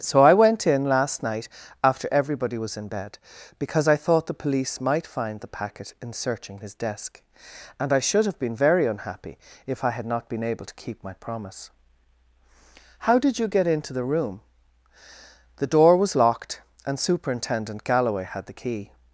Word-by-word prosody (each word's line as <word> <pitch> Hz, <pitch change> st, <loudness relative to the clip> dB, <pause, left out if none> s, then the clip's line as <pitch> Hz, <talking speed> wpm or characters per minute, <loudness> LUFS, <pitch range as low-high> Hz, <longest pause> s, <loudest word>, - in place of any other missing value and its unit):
So 135 Hz, -2 st, +5 dB
I 145 Hz, -, +11 dB
went 220 Hz, +2 st, +6 dB
in 140 Hz, -4 st, +3 dB
last 135 Hz, 0 st, +1 dB
night, 110 Hz, 0 st, -4 dB, 0.4 s
after 130 Hz, 0 st, +3 dB
everybody 140 Hz, -4 st, 0 dB
was 110 Hz, -1 st, -6 dB
in 105 Hz, -1 st, -9 dB
bed, 100 Hz, -1 st, -9 dB, 0.4 s
because 155 Hz, +2 st, -1 dB
I 150 Hz, -1 st, +6 dB
thought 160 Hz, +1 st, +2 dB
the -, -, -9 dB
police 135 Hz, -3 st, -2 dB
might 145 Hz, +5 st, 0 dB
find 110 Hz, -2 st, -6 dB
the -, -, -15 dB
packet 100 Hz, -1 st, -9 dB
in 120 Hz, -2 st, -11 dB
searching 110 Hz, -4 st, -6 dB
his 100 Hz, -1 st, -13 dB
desk, 105 Hz, -1 st, -7 dB, 0.6 s
and 140 Hz, +1 st, 0 dB
I 135 Hz, -, +5 dB
should 205 Hz, +12 st, +3 dB
have 200 Hz, -4 st, -4 dB
been 120 Hz, -3 st, -4 dB
very 155 Hz, +8 st, +4 dB
unhappy 105 Hz, -2 st, -8 dB, 0.3 s
if 130 Hz, -1 st, -6 dB
I 125 Hz, -, +2 dB
had 120 Hz, -1 st, -8 dB
not 115 Hz, 0 st, -4 dB
been 115 Hz, -1 st, -6 dB
able 115 Hz, 0 st, -4 dB
to -, -, -15 dB
keep 115 Hz, -4 st, -11 dB
my 95 Hz, -, -10 dB
promise." 105 Hz, +1 st, -11 dB, 1.3 s
"How 230 Hz, +3 st, +5 dB
did 265 Hz, -2 st, +1 dB
you 225 Hz, -1 st, 0 dB
get 190 Hz, -3 st, +2 dB
into 155 Hz, -4 st, -1 dB
the 125 Hz, -1 st, -4 dB
room? 140 Hz, -, -2 dB, 1.2 s
The 140 Hz, -, -2 dB
door 160 Hz, +3 st, +8 dB
was 200 Hz, 0 st, 0 dB
locked, 115 Hz, 0 st, +2 dB, 0.2 s
and 140 Hz, 0 st, -3 dB
Superintendent 120 Hz, -, -2 dB
Galloway 120 Hz, -7 st, +1 dB
had 95 Hz, +1 st, -10 dB
the -, -, -16 dB
key." 110 Hz, -, -7 dB
130 Hz, 180 wpm, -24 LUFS, 110-150 Hz, 1.3 s, I